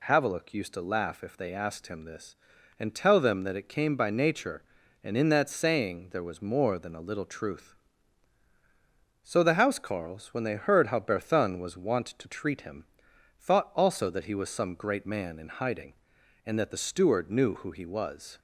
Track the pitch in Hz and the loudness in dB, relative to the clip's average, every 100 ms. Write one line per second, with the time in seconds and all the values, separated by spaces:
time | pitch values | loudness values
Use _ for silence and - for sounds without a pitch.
0 | - 151 123 90 - 104 92 98 87 107 | 4 4 4 -4 -6 -8 -8 -8 -2 -2
1 | 95 - 104 - 90 92 104 - - 85 | -2 -6 -16 -10 -8 -4 -6 -6 -12 -12
2 | 80 78 - _ _ _ _ _ 110 - | -12 -16 -18 _ _ _ _ _ -8 0
3 | 185 208 127 95 95 95 - - 151 131 | 4 6 6 2 -2 -6 -4 -2 0 2
4 | 107 110 151 151 90 73 _ _ _ _ | 0 2 0 0 -8 -10 _ _ _ _
5 | 104 107 156 151 143 - 165 160 101 87 | -4 2 4 4 2 0 0 2 0 -6
6 | 92 92 85 80 101 131 127 92 85 80 | -8 -8 -8 -8 -2 2 2 0 -6 -10
7 | 85 104 90 - 107 82 - _ _ _ | -6 -6 -6 -6 -6 -6 -12 _ _ _
8 | _ _ _ _ _ _ _ _ _ _ | _ _ _ _ _ _ _ _ _ _
9 | _ _ - 175 165 165 262 - - - | _ _ 0 4 4 6 4 2 -6 -6
10 | 82 98 - 120 110 104 - 196 151 117 | -6 -12 -10 -6 -4 -2 4 4 6 0
11 | 101 98 - 160 107 90 90 90 92 123 | 0 -2 2 2 2 -2 -8 -8 -4 -2
12 | - - - - 151 139 - 73 - _ | -4 -14 -14 -6 -4 -4 -10 -16 -20 _
13 | _ _ _ _ - 190 - - 185 - | _ _ _ _ 4 4 4 4 4 4
14 | 98 92 104 101 92 - 98 85 104 101 | -2 -2 -4 -4 -4 -2 -4 -2 -2 -2
15 | 95 104 90 78 80 - 127 107 69 _ | -4 -6 -6 -10 -12 -6 -4 -4 -10 _
16 | _ _ _ _ - 110 101 - - - | _ _ _ _ -4 -2 -2 -4 -4 4
17 | 185 98 80 113 127 - 95 85 85 104 | 4 4 2 2 2 0 -10 -10 -8 -4
18 | 87 73 - - | -6 -8 -16 -18